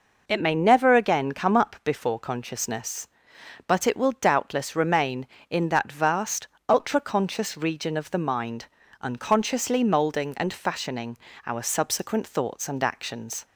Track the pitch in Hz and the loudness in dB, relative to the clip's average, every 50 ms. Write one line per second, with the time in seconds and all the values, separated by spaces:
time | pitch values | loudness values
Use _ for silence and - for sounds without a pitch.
0 | _ _ _ _ _ - 208 208 165 160 160 160 165 214 247 254 262 262 247 240 | _ _ _ _ _ -4 -2 0 0 0 2 4 6 6 6 8 8 6 6 6
1 | 214 - 170 147 135 139 139 - - 190 208 233 - - - - _ 151 147 - | 6 4 2 2 0 -2 -4 0 0 4 4 4 2 0 -4 -6 _ -4 -4 0
2 | - 123 113 113 - - 127 120 120 - 127 - - - 113 113 117 - - - | -2 -2 -2 -2 -4 -6 -6 -6 -6 -8 -8 -8 -6 -6 -6 -6 -6 -10 -10 -12
3 | - _ _ _ _ _ - - - - - - _ - 185 185 - 240 - - | -14 _ _ _ _ _ -20 -20 -20 -20 -20 -20 _ 0 0 2 2 0 0 2
4 | 254 269 247 _ - 180 143 139 - _ - 143 139 - - 160 160 165 175 165 | 0 0 0 _ 2 4 4 4 0 _ -4 -4 -4 -2 -2 0 2 4 4 2
5 | 147 131 127 127 131 _ - - - _ - 175 170 160 165 156 - - 139 143 | 2 0 -4 -6 -10 _ -16 -20 -12 _ -2 -2 0 2 2 0 0 -2 -2 2
6 | 156 156 165 185 214 - - - - - _ _ _ - - 226 - - - 285 | 2 2 2 2 -2 -4 -6 -8 -8 -12 _ _ _ 2 2 2 2 2 0 0
7 | - - - 202 196 185 - - 214 - - 156 156 165 160 151 - 165 156 156 | 0 2 0 0 0 0 -2 -4 -6 -6 -6 -4 -4 -4 -4 -4 -4 -4 -2 -4
8 | 151 - - 180 165 143 127 120 117 117 117 117 - _ _ _ _ _ - _ | -4 -2 -4 -2 0 0 -2 -2 -2 -4 -6 -8 -10 _ _ _ _ _ -18 _
9 | - 127 123 120 - - 214 220 214 - 269 240 - - 247 254 247 214 180 147 | -8 -8 -8 -8 2 2 2 2 4 0 -4 -4 -2 0 0 2 2 4 4 4
10 | 151 151 147 151 143 147 139 - - 190 - - - 185 - - - 143 131 120 | 2 2 0 -4 -4 -4 -4 -4 -4 -4 -6 -4 -6 -6 -4 -4 -8 -6 -6 -6
11 | 117 117 117 _ - - - - - 127 120 117 120 - - - 156 - - - | -8 -10 -12 _ -18 -20 -20 -14 -10 -8 -8 -6 -4 -4 -2 -2 -2 -2 -4 -6
12 | - - - 220 - - - 147 127 113 - - - - 139 131 131 120 - _ | -4 -4 -4 -4 -4 -2 -4 -4 -4 -4 -6 -8 -8 -8 -4 -2 -2 -2 -2 _
13 | - - 120 117 113 113 - - - _ _ | -12 -10 -10 -10 -12 -10 -12 -12 -12 _ _